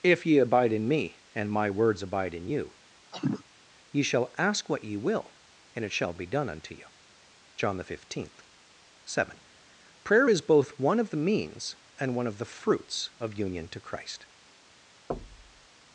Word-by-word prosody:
'If 175 -1 +6
ye 155 -3 +8
abide 125 -2 +5
in 110 +1 0
me, 150 0 0 0.2
and 105 -2 -2
my 105 0 +2
words 110 +1 +3
abide 95 -2 -3
in 85 +1 -9
you, - - -3 1.2
ye 145 -1 +2
shall 120 0 +2
ask 205 +2 +2
what 150 - -1
ye 105 -1 -7
will, 100 - -2 0.4
and - - -5
it - - -5
shall 85 - 0
be 90 +1 -9
done 145 +5 -1
unto 80 -6 -10
you.', - - -19 0.7
John 100 -2 -1
the 90 - -7
Fifteenth. - - -10 0.6
Seven. - - -2 0.6
PRAYER 225 +5 +7
is 210 -8 +6
both 145 -3 +5
one 165 - +4
of 230 -3 +1
the 155 - -2
means 150 - -1 0.2
and 130 -3 -1
one 120 -1 0
of 105 -3 -6
the - - -5
fruits - - -1
of 110 -3 -6
union 90 -5 -5
to - - -11
Christ. - - -10
120 Hz, 165 wpm, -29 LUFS, 100-150 Hz, 1.2 s, ye